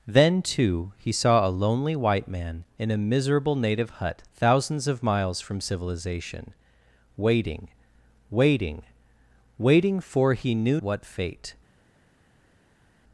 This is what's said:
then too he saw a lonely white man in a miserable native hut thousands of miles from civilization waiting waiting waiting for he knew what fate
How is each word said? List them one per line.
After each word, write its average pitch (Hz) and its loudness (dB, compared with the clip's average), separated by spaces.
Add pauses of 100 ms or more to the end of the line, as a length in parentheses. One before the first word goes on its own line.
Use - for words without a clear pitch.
then 156 4
too 95 0
he - -6
saw 113 4
a 92 -2
lonely 120 0
white 104 0
man 85 -8 (140)
in 110 -2
a 107 0
miserable 139 0
native 110 0
hut - -6 (160)
thousands 135 2
of 131 -4
miles 101 0
from 98 -8
civilization 87 -8 (640)
waiting 101 0 (600)
waiting 110 0 (760)
waiting 175 4
for 135 0
he 120 -2
knew 120 0
what 101 -4
fate - -8 (1600)